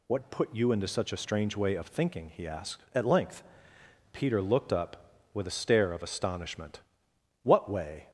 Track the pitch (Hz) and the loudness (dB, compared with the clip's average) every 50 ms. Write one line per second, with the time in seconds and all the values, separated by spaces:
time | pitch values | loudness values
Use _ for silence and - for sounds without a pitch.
0 | _ - 117 135 - - - - - - - 110 120 120 117 104 95 92 - - | _ 0 -2 -2 -2 -6 -2 -2 -2 -2 2 2 4 4 4 2 0 0 0 -2
1 | 107 - 104 - - - 107 104 104 101 - 104 104 98 98 85 82 - - - | -2 -2 -4 -6 -4 -2 0 0 0 0 0 0 0 0 0 -2 -4 -6 -2 -2
2 | 165 170 - - 80 80 - - 87 80 78 78 - - - - - _ - 127 | -2 -2 -2 -6 -12 -12 -10 -8 -8 -6 -6 -8 -8 -10 -12 -12 -16 _ -2 0
3 | 107 123 165 185 101 - - - - - - - - - - - - - - _ | 2 4 4 4 2 0 -10 -18 -20 -20 -20 -20 -20 -20 -20 -20 -20 -20 -20 _
4 | _ _ - - 139 139 113 101 95 98 117 139 - - 104 87 85 - - - | _ _ -6 -2 0 2 2 2 2 4 2 2 2 0 0 0 0 -4 -10 -20
5 | - - - - _ _ _ 104 95 90 - - - - 117 110 101 90 85 82 | -20 -20 -20 -20 _ _ _ -6 -6 -4 -6 -6 2 4 6 6 6 2 0 -6
6 | 85 - - - - 95 90 87 85 - - - 80 78 - - _ _ _ _ | -8 -8 -6 -4 -4 -4 -2 -4 -8 -10 -10 -12 -12 -14 -16 -20 _ _ _ _
7 | _ _ _ _ _ _ _ _ _ 120 156 156 - - 101 95 82 76 76 76 | _ _ _ _ _ _ _ _ _ 4 4 4 4 -2 -4 -4 -4 -6 -10 -14
8 | - - | -16 -18